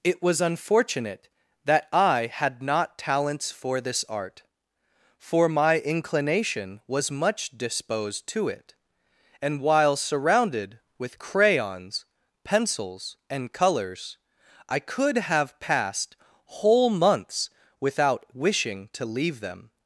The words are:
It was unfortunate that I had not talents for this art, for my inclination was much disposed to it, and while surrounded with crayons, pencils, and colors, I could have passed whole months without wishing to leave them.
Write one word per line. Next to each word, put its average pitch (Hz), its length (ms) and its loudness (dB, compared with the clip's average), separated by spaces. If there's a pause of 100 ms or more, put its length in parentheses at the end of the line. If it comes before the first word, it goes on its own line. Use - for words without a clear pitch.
It 175 180 0
was 175 200 2
unfortunate 170 880 0 (360)
that 151 280 4
I 156 340 4
had 127 360 -4
not 147 340 0
talents 147 540 -2
for 131 280 -4
this 123 260 -4
art, 101 360 -8 (800)
for 165 280 2
my 156 320 4
inclination 147 1080 -2
was 139 240 -2
much 156 440 -2
disposed 110 720 -6
to 214 200 -2
it, - 260 -8 (680)
and 143 200 -4
while 151 360 4
surrounded 143 840 0 (200)
with 123 200 -10
crayons, 107 880 0 (380)
pencils, 104 760 -2 (120)
and 131 220 -8
colors, 113 680 -2 (500)
I 135 100 -2
could 269 380 -2
have 156 420 0
passed 113 560 -2 (300)
whole 240 460 2
months 170 580 0 (300)
without 139 460 0 (100)
wishing 120 580 -4
to 131 120 -6
leave 127 340 -4
them. 98 320 -12 (140)